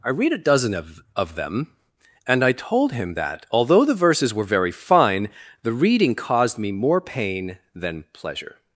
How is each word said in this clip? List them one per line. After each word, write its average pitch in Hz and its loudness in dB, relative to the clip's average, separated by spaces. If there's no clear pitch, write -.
I 120 -4
read 233 0
a 269 -4
dozen 135 2
of 80 -10
of 82 -4
them, 85 -6
and 127 2
I 127 4
told 247 -2
him 95 -6
that, 78 -6
although 135 4
the 285 0
verses 165 0
were 104 -2
very 92 2
fine, 104 2
the 113 -2
reading 165 2
caused 120 0
me 104 -4
more 135 0
pain 95 -6
than 82 -8
pleasure. - -10